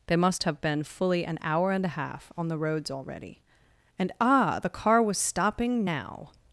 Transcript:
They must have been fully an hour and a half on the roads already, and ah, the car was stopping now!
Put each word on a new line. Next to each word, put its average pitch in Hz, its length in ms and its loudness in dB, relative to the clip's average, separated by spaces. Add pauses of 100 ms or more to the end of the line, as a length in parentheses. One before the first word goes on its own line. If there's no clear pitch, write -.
They 170 80 4
must 180 280 2
have 156 180 -2
been 151 220 -2
fully 180 400 -2
an 160 180 -6
hour 170 300 0
and 190 140 0
a 175 40 -2
half 139 480 -8
on 170 100 -2
the 165 100 -2
roads 156 340 -2
already, - 480 -10 (580)
and 185 220 0
ah, 226 420 4
the 180 80 -2
car 233 320 4
was 208 160 2
stopping 220 680 0
now! 156 460 -4 (240)